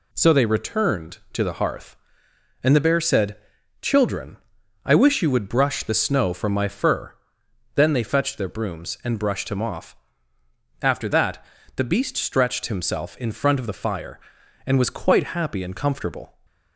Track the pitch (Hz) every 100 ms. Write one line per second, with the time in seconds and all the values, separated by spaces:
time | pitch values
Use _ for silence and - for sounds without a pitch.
0 | _ - 165 143 113 107 - 220 208 95
1 | 82 - - - 95 82 98 - - _
2 | _ _ _ _ _ _ 127 147 151 165
3 | - 120 104 - _ _ _ _ - 277
4 | 220 90 67 - _ _ _ _ - 156
5 | 277 - 156 127 101 120 139 - - 110
6 | - 139 98 90 104 101 101 - 165 101
7 | 52 _ _ _ _ _ _ - 156 139
8 | 110 139 135 - 95 110 107 82 85 -
9 | 123 110 104 98 - 98 113 85 - -
10 | _ _ _ _ _ _ _ _ 135 123
11 | 107 156 107 - - _ - - 123 196
12 | 269 - - 131 123 - - 98 - 82
13 | 82 - 117 101 143 139 117 - 110 92
14 | 76 - - _ _ _ - 135 123 -
15 | - 196 135 175 160 98 90 92 143 135
16 | 87 - - _ _ _ _